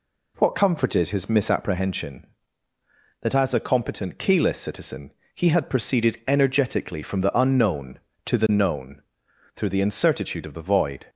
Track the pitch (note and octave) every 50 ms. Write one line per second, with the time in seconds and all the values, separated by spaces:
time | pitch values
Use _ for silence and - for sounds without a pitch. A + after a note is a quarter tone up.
0 | _ _ _ _ _ _ _ - - C4 - - G3+ F#3+ E3+ - - - - G2
1 | E2+ - G#2 G2 - - A2+ G#2+ F#2+ - G2+ - - - F#2 F2 F#2+ F#2+ F2+ -
2 | - C#2+ C#2 C2 - _ _ _ _ _ _ _ _ _ _ _ _ _ _ _
3 | _ _ _ _ - A2+ - C3+ C3+ B2+ - A2 - - C3 B2 A#2 - A2 -
4 | G#2 F2+ - _ - - F#3+ F3 B2 E2+ D#2 - - D#2 - - - - - C#2
5 | C#2+ C#2+ _ _ _ _ _ - F3 E3+ D3+ F3 - - - B2 - - - A#2+
6 | A2 A#2 A2 - _ - C#3+ C#3+ C#3 C3 - - B2+ G#2 - G2+ - - F2 D#2
7 | D#2 - - F#2+ F#2 F#2+ - A#2 C3 C3+ C3+ B2+ A2+ G2 D#2+ C#2+ C2+ B1+ C2 -
8 | _ _ _ _ _ - - A2 A2 G#2+ G#2 G2+ G2+ F2+ D#2 C#2 B1+ C2 C#2+ -
9 | _ _ _ _ _ _ _ _ _ _ _ - A2 G2 F#2+ F#2+ G2 G#2 - -
10 | - E3 - - G2 - - E2+ D2 D#2 C#2 E2 D#2 F2+ G2+ F#2+ D#2 C#2+ C#2 -
11 | - - _